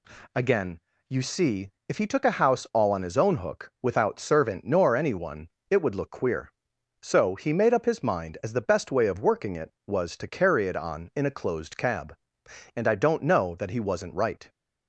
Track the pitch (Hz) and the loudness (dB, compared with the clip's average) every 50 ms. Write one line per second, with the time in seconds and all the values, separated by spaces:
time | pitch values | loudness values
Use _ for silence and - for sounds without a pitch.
0 | _ - - - - - _ 127 123 117 123 107 95 90 85 80 _ _ _ _ | _ -20 -20 -20 -20 -4 _ -2 2 2 2 2 0 -4 -8 -12 _ _ _ _
1 | _ _ 131 131 127 - - - 180 139 107 95 98 101 _ _ _ - 139 - | _ _ -4 -4 -4 -4 -2 0 0 0 0 -2 -6 -8 _ _ _ -8 -4 -4
2 | 214 208 - 269 - 247 185 - 165 135 131 - - - - 113 107 101 101 95 | -2 -2 -2 2 2 0 2 4 4 4 4 2 -2 -2 0 2 2 2 2 0
3 | 92 87 82 131 170 202 175 113 87 80 - _ - - _ _ - 123 - 127 | -2 0 2 2 4 4 2 0 -4 -8 -10 _ -16 -20 _ _ -4 0 2 2
4 | 110 98 - - - - 151 151 135 113 95 - - 95 147 185 185 139 117 127 | 2 2 0 -6 -2 2 2 2 2 2 -4 -6 -4 0 2 4 4 4 2 2
5 | 165 151 107 87 82 78 73 78 85 - _ _ _ _ 196 202 165 127 98 92 | 0 -2 -2 -4 -6 -8 -8 -10 -14 -16 _ _ _ _ 0 2 2 0 -2 -2
6 | 80 _ - - 127 127 101 69 - - _ _ _ _ _ _ _ _ _ _ | -6 _ -6 -2 -2 0 0 -2 -6 -10 _ _ _ _ _ _ _ _ _ _
7 | - - - 165 117 92 95 - - 151 151 180 214 240 240 233 - 233 233 - | -6 2 4 4 4 4 0 -2 -2 -2 0 2 4 4 2 2 0 -2 -2 0
8 | - 117 95 85 82 80 82 - - 113 110 123 107 - 208 214 - - 139 127 | -2 -2 -2 -2 -4 -8 -10 -10 -10 -4 -4 -2 2 2 2 2 2 0 2 2
9 | 117 101 90 95 123 196 233 - - 104 90 82 80 - _ _ _ - 101 95 | 2 2 0 0 0 0 0 0 -4 -6 -6 -6 -8 -10 _ _ _ -4 -2 -2
10 | 87 85 - _ - - - - 180 190 165 120 101 92 85 85 78 82 78 80 | -2 -4 -6 _ -12 -12 -2 2 2 4 4 2 0 0 -2 -4 -6 -6 -8 -8
11 | 85 98 _ 151 139 139 139 - - 101 85 80 82 - - - - 127 113 87 | -10 -8 _ -2 -2 -2 -4 -4 -4 -4 -4 -4 -6 -10 -8 -4 -2 -2 -2 -4
12 | 73 78 - _ _ _ _ _ _ - - - - - _ 120 113 113 110 95 | -8 -12 -16 _ _ _ _ _ _ -20 -20 -20 -20 -10 _ 0 2 2 2 4
13 | 120 151 160 - - 147 185 143 98 90 85 82 104 92 101 120 104 95 92 82 | 4 2 2 2 2 2 2 4 2 0 -4 -6 -6 -4 -4 -4 -2 -2 -2 -4
14 | 95 85 64 82 110 107 85 _ - - _ _ _ _ _ _ _ | -6 -8 -2 -2 -2 -2 -2 _ -16 -20 _ _ _ _ _ _ _